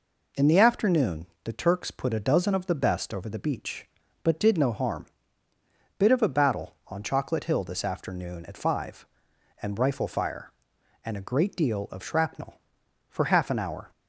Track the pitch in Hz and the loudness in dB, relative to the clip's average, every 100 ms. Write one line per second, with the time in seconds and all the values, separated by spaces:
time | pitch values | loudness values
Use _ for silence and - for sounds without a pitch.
0 | _ _ _ - 147 170 233 - 208 170 | _ _ _ 2 4 6 6 4 2 2
1 | 113 80 85 _ - 113 165 180 - - | 2 -2 -8 _ -10 0 0 0 -4 -4
2 | 127 110 104 156 190 196 180 147 123 90 | -2 0 2 2 2 -2 -2 0 2 0
3 | - 101 101 104 151 127 - - - _ | -4 -6 -6 -4 -4 -4 -8 -12 -16 _
4 | _ _ - 160 220 185 131 113 123 92 | _ _ -2 4 2 4 2 2 -2 -2
5 | - _ _ _ _ _ _ _ _ _ | -8 _ _ _ _ _ _ _ _ _
6 | 208 254 196 139 139 90 90 _ - 101 | 4 4 2 2 2 0 -8 _ -10 -8
7 | 107 135 - 156 - 135 92 90 101 90 | -2 -2 0 -4 0 -2 -2 -4 -4 -6
8 | - 90 90 87 82 - 160 123 67 - | -8 -8 -8 -8 -10 -4 -2 -2 -6 -12
9 | - _ _ _ _ _ 104 101 131 - | -20 _ _ _ _ _ -6 0 -2 0
10 | - - 87 - - _ _ _ _ _ | -2 -2 -4 -6 -14 _ _ _ _ _
11 | - 104 95 127 196 - 139 104 101 95 | -8 -8 -2 0 0 0 0 0 -4 -8
12 | - 160 160 - - - _ _ _ _ | -4 -2 -2 -4 -14 -16 _ _ _ _
13 | _ - 139 180 - 120 92 80 - _ | _ -2 2 2 2 -2 -2 -6 -12 _